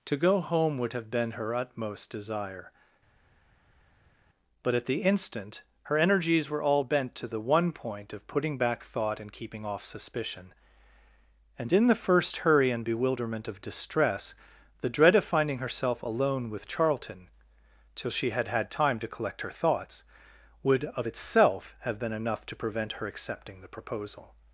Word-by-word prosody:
To 145 - 0
go 185 +5 +4
home 160 -4 +1
would 120 -1 -3
have 115 -3 -7
been 120 -1 0
her 115 0 -4
utmost 115 -4 -5
desire, 105 -4 -7 1.9
but 125 -1 +1
at 120 0 -1
the 130 - 0
instant 185 - 0 0.2
her 150 - 0
energies 165 -3 +4
were 150 0 -3
all 145 -1 +4
bent 135 -1 -1
to - - -2
the 110 -2 -5
one 160 +8 +3
point 105 -7 -10
of 105 -1 -12
putting 145 0 -2
back 120 -2 0
thought 110 -2 -3
and 105 0 -12
keeping 110 0 -11
off 100 -2 -6
suspicion. 95 0 -6 1.1
And 120 - -5
in 220 +6 +7
the 230 - +8
first 180 -3 +3
hurry 145 -6 +6
and 115 -2 -3
bewilderment 115 -1 -2
of 100 -2 -9
distress - - 0 0.5
the 125 - 0
dread 155 - +8
of 210 - +6
finding 150 -5 +1
herself 125 -1 -1
alone 130 +1 -1
with 105 -2 -9
Charlton 120 - -1 0.7
till - - -4
she - - +2
had - - -1
had - - -1
time - - +2
to - - -6
collect - - -7
her - - -5
thoughts - - -1 0.6
would 135 +2 +3
of 120 -2 -2
itself 115 - +4
have 105 - -4
been 115 -2 -4
enough 110 0 -4
to - - -8
prevent 110 -1 -4
her - - -6
accepting 95 -3 -7
the 95 - -18
proposal. 105 - -9
120 Hz, 165 wpm, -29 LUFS, 110-150 Hz, 1.9 s, the